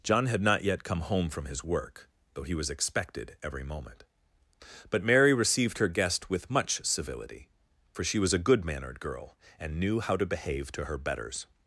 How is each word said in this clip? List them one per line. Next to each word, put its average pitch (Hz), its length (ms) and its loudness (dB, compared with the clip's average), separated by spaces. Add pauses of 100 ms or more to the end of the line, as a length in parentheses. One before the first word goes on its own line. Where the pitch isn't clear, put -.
John 113 220 2
had 117 160 0
not 104 220 4
yet 95 200 0
come 85 180 -2
home 90 280 0
from 78 160 -6
his 69 180 -8
work, - 460 -4 (240)
though 67 100 -10
he 85 120 -2
was 78 160 -2
expected - 720 -6
every 67 200 -8
moment; 69 400 -10 (840)
but 104 140 0
Mary 131 300 8
received 120 440 2
her 110 100 4
guest 90 420 0
with 90 200 -2
much - 360 0
civility, 57 640 -6 (420)
for 90 120 -4
she 107 160 0
was 95 120 4
a 92 60 4
good 101 260 6
mannered 67 360 -6
girl, - 360 -8 (220)
and 80 220 -6
knew 104 200 2
how 104 160 0
to 95 80 0
behave 76 480 -4
to 71 120 -6
her 73 140 -6
betters. 64 500 -6 (180)